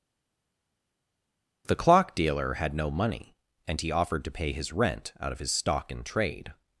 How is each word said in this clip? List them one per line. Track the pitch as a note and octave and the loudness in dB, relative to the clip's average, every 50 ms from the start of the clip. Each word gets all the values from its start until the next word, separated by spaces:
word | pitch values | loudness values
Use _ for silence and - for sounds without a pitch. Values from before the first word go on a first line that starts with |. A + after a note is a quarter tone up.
| _ _ _ _ _ _ _ _ _ _ _ _ _ _ _ _ _ _ _ _ _ _ _ _ _ _ _ _ _ _ _ _ _ - | _ _ _ _ _ _ _ _ _ _ _ _ _ _ _ _ _ _ _ _ _ _ _ _ _ _ _ _ _ _ _ _ _ -2
The | F2+ | -2
clock | - - E3+ E3+ F#3+ F#3 - - | 4 6 8 8 8 6 2 0
dealer | - D#2+ D#2 C#2+ C#2+ C2+ C2 C2 | 0 2 2 2 0 -2 -2 -2
had | - E2+ D2 C#2 | -2 -2 -2 0
no | D#2 D2+ D2 | -2 -2 0
money, | C#2+ E2 G#2+ A#2 D#2 C2 - - _ _ _ _ _ _ _ | 0 0 0 0 -2 -6 -12 -18 _ _ _ _ _ _ _
and | - E2+ D2 | -4 -4 -2
he | - D#2+ | -2 0
offered | D#2 E2 F2 - E2+ D2+ C#2+ | 2 2 2 2 0 -4 -4
to | - | -6
pay | - - E2 D2 | -6 -4 -4 -2
his | C2 C#2+ C#2+ - | -2 -4 -6 -4
rent | D#2 F2+ A#2+ F#2 A#1 G#1+ - - - - | 0 0 0 0 0 -4 -10 -14 -12 -6
out | - C2+ | -6 -6
of | B1+ - | -6 -4
his | C#2 B1+ | -4 -4
stock | - - - - D#2 C2+ - - | -4 0 0 0 0 0 -2 -6
in | C2 A#1+ B1 | -10 -10 -10
trade. | - - A2 A2 D#2 - G1+ - - - _ _ _ _ _ | -4 -2 0 0 0 -2 -6 -14 -16 -18 _ _ _ _ _